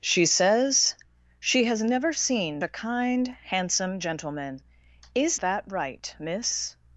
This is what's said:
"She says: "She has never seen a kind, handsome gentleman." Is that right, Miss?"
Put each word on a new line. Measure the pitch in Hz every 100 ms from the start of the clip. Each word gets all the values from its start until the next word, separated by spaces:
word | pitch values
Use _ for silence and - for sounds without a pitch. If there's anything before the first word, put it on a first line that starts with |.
"She | - -
says: | 165 - 185 226 277 262 - - - _ _ _
"She | - 254
has | 233 220
never | 226 254 311
seen | 302 - 240 165 147
a | 170
kind, | - 226 240 247 254 254 254 -
handsome | 185 180 - 185 190
gentleman." | 170 160 156 147 139 135 _ - _ - - 247
Is | 320 -
that | 185 196 -
right, | 190 139 - - -
Miss?" | 156 190 240 - - - _